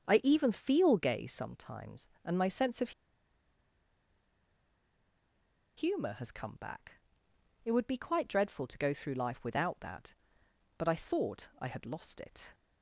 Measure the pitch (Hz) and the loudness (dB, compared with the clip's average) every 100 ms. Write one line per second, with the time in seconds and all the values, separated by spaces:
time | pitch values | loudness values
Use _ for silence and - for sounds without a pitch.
0 | - 214 262 302 262 - - 285 359 202 | 4 4 6 6 4 0 2 6 6 6
1 | 131 117 117 - 117 120 - 110 104 110 | 4 0 -2 -4 -4 -10 -12 -10 -10 -12
2 | - _ - 180 185 - 262 - 247 - | -16 _ -2 0 2 2 2 0 -2 -6
3 | _ _ _ _ _ _ _ _ _ _ | _ _ _ _ _ _ _ _ _ _
4 | _ _ _ _ _ _ _ _ _ _ | _ _ _ _ _ _ _ _ _ _
5 | _ _ _ _ _ _ _ - 320 392 | _ _ _ _ _ _ _ -2 0 0
6 | 127 107 120 - 110 - 110 - - - | -2 -4 -6 -4 -10 -10 -10 -12 -14 -20
7 | _ _ _ _ _ _ 233 233 233 254 | _ _ _ _ _ _ 0 0 0 -6
8 | - 339 - 196 202 - 127 - 143 147 | 0 -2 2 0 0 -2 -8 -2 0 0
9 | - 127 123 123 120 139 175 - - 92 | -4 -2 -2 -2 -2 0 -2 -4 -10 -10
10 | - - _ _ _ _ _ _ 170 165 | -12 -16 _ _ _ _ _ _ 0 0
11 | - 339 127 98 - - 131 139 - 160 | 0 0 0 -4 -12 -10 -8 -8 -8 -6
12 | - - - - - - _ _ | -4 -4 -6 -12 -14 -20 _ _